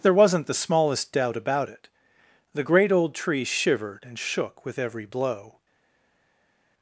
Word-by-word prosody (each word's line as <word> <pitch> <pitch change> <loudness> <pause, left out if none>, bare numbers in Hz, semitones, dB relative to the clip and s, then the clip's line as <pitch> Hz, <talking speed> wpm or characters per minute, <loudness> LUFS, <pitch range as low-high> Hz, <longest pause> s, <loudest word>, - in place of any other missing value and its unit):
There 195 -2 +6
wasn't 185 -6 +6
the - - -2
smallest 155 -6 +1
doubt 120 -3 -1
about 135 +2 -2
it. - - -21 0.7
The 145 - -3
great 185 +7 +5
old 165 -5 +3
tree 145 -8 -2
shivered 105 -2 -1
and 115 -2 -16
shook - - -4
with - - -10
every 115 -4 -6
blow. 125 -2 -6
135 Hz, 150 wpm, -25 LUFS, 115-165 Hz, 0.7 s, There